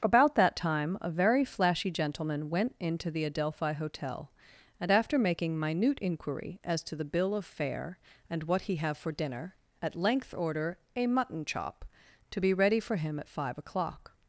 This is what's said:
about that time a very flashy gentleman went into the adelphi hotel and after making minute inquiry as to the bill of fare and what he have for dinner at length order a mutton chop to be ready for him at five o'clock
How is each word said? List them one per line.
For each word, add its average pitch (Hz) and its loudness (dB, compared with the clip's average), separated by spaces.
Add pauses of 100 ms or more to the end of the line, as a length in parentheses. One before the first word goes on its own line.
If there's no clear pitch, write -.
about 254 6
that 190 6
time 156 0
a - -4
very 214 4
flashy 180 0
gentleman 151 -2
went 190 0
into 165 -2
the 156 -2
adelphi 151 -2
hotel 147 -6 (480)
and 175 -2
after 226 4
making 170 2
minute 165 2
inquiry 170 -4
as 165 -2
to - -8
the 151 -4
bill 185 0
of 202 -4
fare 139 -6 (280)
and 165 -6
what 175 0
he 185 -2
have 151 -2
for - -6
dinner 147 -6 (240)
at - -4
length 220 0
order 160 -4 (160)
a 247 0
mutton 240 0
chop - -6 (460)
to 190 -4
be 190 4
ready 202 4
for 214 -2
him 156 -2
at - -12
five 131 -6
o'clock - -6 (160)